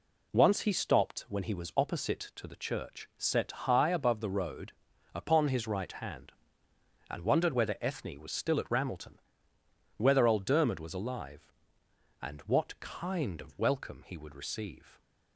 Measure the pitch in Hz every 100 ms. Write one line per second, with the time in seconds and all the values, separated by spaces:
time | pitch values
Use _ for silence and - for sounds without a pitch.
0 | _ _ _ 107 156 202 214 - - 120
1 | 98 - - 101 87 87 85 - 143 160
2 | - 87 - - 85 - - 110 65 -
3 | - _ - 123 - - - 123 156 180
4 | 127 110 104 98 85 71 98 _ _ _
5 | _ - - 160 147 127 110 101 92 -
6 | 110 69 67 _ _ _ _ _ _ _
7 | _ - 98 147 170 123 107 98 127 139
8 | 90 71 - - - 147 - 120 139 92
9 | - - _ _ _ _ _ _ _ -
10 | 120 139 120 107 98 147 143 82 80 92
11 | 110 127 69 73 _ _ _ _ _ _
12 | _ _ 65 76 - 131 - - - -
13 | 180 190 120 82 73 - 113 139 - 78
14 | - 82 73 71 - - 104 67 - -
15 | _ _ _